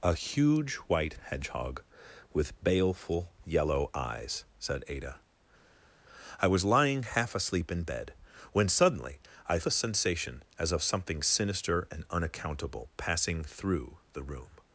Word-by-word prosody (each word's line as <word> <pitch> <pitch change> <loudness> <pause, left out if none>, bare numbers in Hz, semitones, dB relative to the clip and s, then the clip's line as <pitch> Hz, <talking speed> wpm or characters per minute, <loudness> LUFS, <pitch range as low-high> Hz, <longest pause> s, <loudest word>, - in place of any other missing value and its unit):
"A 85 -1 +4
huge 145 - +2
white 80 -2 0
hedgehog 65 0 -6 0.5
with - - -2
baleful 90 -2 +1
yellow - - +1
eyes," - - -4
said - - -4
Ada; 70 -1 -9 1.2
"I - - +6
was 95 0 +4
lying 135 +3 +5
half 115 +2 0
asleep 90 -3 -1
in 85 -1 -2
bed 80 - -7 0.4
when 105 0 +4
suddenly 100 - +4 0.3
I - - +2
a - - +1
sensation 100 -7 +1 0.2
as 80 - +1
of 85 -4 0
something 80 -4 0
sinister 95 -1 +2
and 80 +1 -10
unaccountable 85 -1 -5
passing 85 -1 0
through 90 +2 -4
the - - -8
room. 65 -3 -12
90 Hz, 130 wpm, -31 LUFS, 80-100 Hz, 1.2 s, I